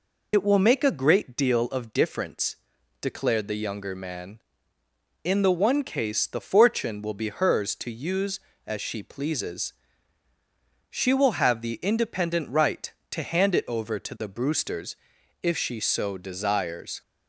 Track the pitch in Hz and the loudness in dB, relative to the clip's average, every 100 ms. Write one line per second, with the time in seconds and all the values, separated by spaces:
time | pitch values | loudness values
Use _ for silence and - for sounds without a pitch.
0 | _ _ _ 208 208 202 202 269 285 139 | _ _ _ 0 4 6 6 4 2 4
1 | 135 196 185 - 131 120 120 131 117 123 | 4 4 2 -2 2 2 2 -4 -2 0
2 | 165 - 87 - - - _ _ _ _ | 0 0 -6 -4 -6 -6 _ _ _ _
3 | 135 - 131 113 104 107 104 101 98 95 | -6 -2 0 0 0 -4 -4 -4 -6 -6
4 | 92 90 92 107 _ _ _ _ _ _ | -8 -8 -10 -16 _ _ _ _ _ _
5 | _ _ 175 202 196 175 208 285 - 147 | _ _ -2 2 2 4 2 2 -2 -4
6 | 110 107 - 120 - 196 233 - 120 104 | -2 -2 -4 -6 2 6 6 6 -6 -4
7 | 104 101 110 - 185 123 101 - 127 113 | -6 -2 -4 0 2 2 0 -6 -8 -6
8 | 151 190 196 196 _ _ - 107 - 113 | -4 -2 -2 -6 _ _ -8 -6 -6 -8
9 | 98 - 147 139 95 90 - _ _ _ | -10 -6 -4 -2 -4 -6 -8 _ _ _
10 | _ _ _ _ _ _ _ _ _ - | _ _ _ _ _ _ _ _ _ -2
11 | 254 262 269 147 139 117 113 117 185 220 | 2 4 4 4 2 2 -2 -2 -2 0
12 | 226 - 170 170 131 139 139 92 - _ | -2 -2 -2 -2 0 0 0 -2 -10 _
13 | _ - 143 170 196 175 - 117 107 104 | _ -8 -2 0 2 2 0 -4 -2 -6
14 | - 113 104 101 135 156 - 85 85 - | -6 -8 -8 -2 0 0 -2 -4 -6 -16
15 | _ _ _ _ 170 165 - 113 - - | _ _ _ _ -4 -2 -4 -4 -2 0
16 | 104 95 95 92 101 104 87 85 - - | -2 -4 -8 -2 0 0 -2 -8 -10 -14
17 | _ _ | _ _